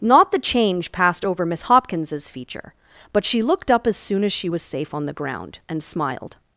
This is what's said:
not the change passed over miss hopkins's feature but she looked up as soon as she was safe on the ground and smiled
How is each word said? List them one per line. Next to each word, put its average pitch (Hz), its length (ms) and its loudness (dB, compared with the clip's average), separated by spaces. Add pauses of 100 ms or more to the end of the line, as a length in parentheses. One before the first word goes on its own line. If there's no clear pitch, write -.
not 262 300 6
the 381 80 0
change 202 520 0
passed 180 320 0
over 185 220 -2
miss 165 180 -2
hopkins's 165 640 0
feature - 460 -14 (400)
but 208 120 2
she 233 160 2
looked 277 300 0
up 240 160 4
as 214 80 2
soon 196 280 -2
as 202 100 0
she - 160 -2
was 165 160 -2
safe 147 320 -6
on 147 100 -4
the 143 80 -6
ground 135 460 -8 (100)
and 160 160 -4
smiled - 540 -6 (200)